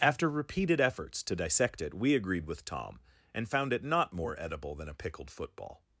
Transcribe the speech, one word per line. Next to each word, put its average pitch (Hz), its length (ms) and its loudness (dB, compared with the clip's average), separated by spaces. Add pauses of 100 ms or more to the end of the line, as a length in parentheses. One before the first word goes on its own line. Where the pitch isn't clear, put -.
After 147 260 6
repeated 151 540 2
efforts - 400 0
to - 140 -2
dissect 87 440 2
it 73 140 -4
we 131 220 4
agreed 92 320 0
with - 180 -6
Tom, 50 340 -6 (360)
and 110 120 -2
found 139 240 0
it 117 120 0
not 160 280 2
more 80 280 -4
edible 76 340 -6
than 76 160 -8
a 76 60 -10
pickled - 340 -8
football. - 540 -12 (160)